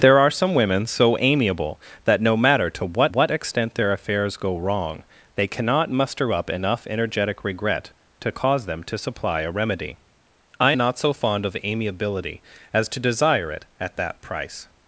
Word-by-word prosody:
There 130 +1 +10
are 140 +1 +7
some 185 +6 +1
women 105 -2 +3
so 120 0 +4
amiable 110 - +2 0.3
that - - +4
no 110 0 +4
matter 135 +5 +4
to 90 - -5
what 85 - +2
what - - +2
extent 115 -1 -2
their 100 - +1
affairs 100 0 -2
go 95 -2 -3
wrong, 90 -4 -3 0.3
they 100 - +2
cannot 130 +8 0
muster 135 -2 0
up 85 - -2
enough 95 +6 -2
energetic 110 -2 -2
regret 95 -3 -3 0.3
to - - -4
cause 135 -1 0
them 80 +1 -6
to - - -6
supply 80 -1 -3
a 85 - -4
remedy. 105 -2 -3 0.6
I - - +6
not 125 0 +1
so 150 -2 +1
fond 105 -4 -1
of 100 - -4
amiability 105 -2 -4 0.3
as 110 0 +2
to 130 - -5
desire 120 - +2
it 75 - -9 0.2
at - - -6
that - - -5
price. - - -8
110 Hz, 175 wpm, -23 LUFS, 95-125 Hz, 0.6 s, There